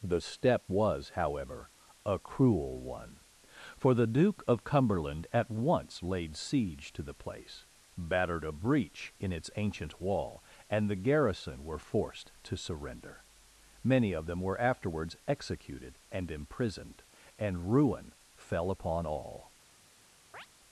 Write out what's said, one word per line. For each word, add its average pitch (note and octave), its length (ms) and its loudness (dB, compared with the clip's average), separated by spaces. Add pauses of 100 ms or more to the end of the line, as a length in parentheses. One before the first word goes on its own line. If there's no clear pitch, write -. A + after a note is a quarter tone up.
The F2 180 2
step - 460 2
was, F#2 420 2
however, D2 600 -4 (380)
a G2 100 2
cruel D2+ 640 2
one, A2 380 -10 (580)
for C3 160 6
the A#2 140 6
Duke D3+ 400 4
of A#2+ 160 4
Cumberland E2+ 680 2
at A#2 200 2
once A2+ 520 0
laid F2 360 -2
siege F2 560 -2
to - 80 -8
the C#2+ 120 -8
place, - 520 -12 (320)
battered F2 480 2
a D#2 60 -2
breach G#2+ 680 0
in G2 100 -2
its E2 260 -6
ancient G2+ 440 -4
wall, F2 420 -2 (280)
and G#2+ 200 2
the G#2 60 0
garrison F#2+ 720 0
were D#2 140 -6
forced - 520 -4 (120)
to - 120 -6
surrender. D#2 720 -10 (580)
Many A#2+ 300 4
of D#2+ 120 -2
them E2+ 140 -2
were F#2+ 180 0
afterwards F2+ 600 0 (100)
executed C#2+ 720 -6 (120)
and F2+ 220 -6
imprisoned, - 680 -6 (360)
and F#2 320 -2
ruin C3 440 4 (200)
fell F2 360 -2
upon E2+ 360 -2
all. - 460 -6 (1200)